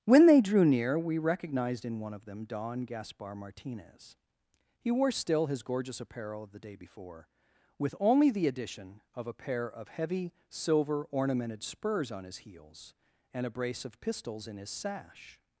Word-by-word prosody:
When 275 +9 +12
they 300 -5 +12
drew 200 -4 +5
near 135 0 +4
we 165 -1 -1
recognized 135 - -2
in 115 -2 -5
one 105 -1 -8
of 105 +2 -17
them 105 +1 -11
Don 115 +3 -6
Gaspar 110 -3 -11
Martinez. 100 - -13 0.6
He - - -4
wore 265 +3 +3
still 160 -8 +1
his 140 -5 -4
gorgeous 125 0 -5
apparel 105 -3 -10
of 105 -2 -16
the 105 - -16
day 105 -2 -14
before, 90 -2 -17 0.5
with 140 -1 -2
only 265 +8 +6
the 195 -9 0
addition 105 -6 -7
of 120 -2 -9
a 120 - -6
pair 120 -1 -5
of 110 -1 -14
heavy 175 +2 -4 0.2
silver 150 -2 +1
ornamented 125 -5 -2
spurs 205 - -3
on 95 -2 -9
his 95 0 -12
heels, 80 -7 -19 0.4
and 125 0 -4
a 125 - -5
brace 125 +3 -5
of 115 -3 -13
pistols 115 - -6
in 105 -2 -11
his 100 +2 -10
sash. 200 -1 -9
125 Hz, 175 wpm, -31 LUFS, 105-160 Hz, 0.6 s, When